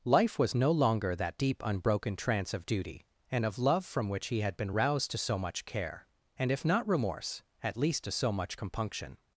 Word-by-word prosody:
Life 140 - +5
was - - +3
no 130 +5 +5
longer 110 - +3
that 85 -1 -3
deep 135 -1 0
unbroken 105 0 0
trance 100 -3 -1
of 85 - -7
duty 95 -4 -3 0.3
and 120 -3 +1
of 110 -1 -2
love 140 +9 +4
from 105 - -2
which 100 -1 -3
he 115 -3 -1
had 100 -1 -2
been 100 -2 -3
roused 135 +7 +2
to 115 - -2
so - - 0
much 90 -2 -4
care; - - -6 0.3
and 130 -1 +1
if 135 +1 0
not 200 +8 +3
remorse, 120 - -1 0.2
at 110 -1 -2
least 150 +6 +1
to - - -4
so 125 -5 +1
much 95 -3 -4
compunction. 105 +1 -6
110 Hz, 210 wpm, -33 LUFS, 100-135 Hz, 0.3 s, Life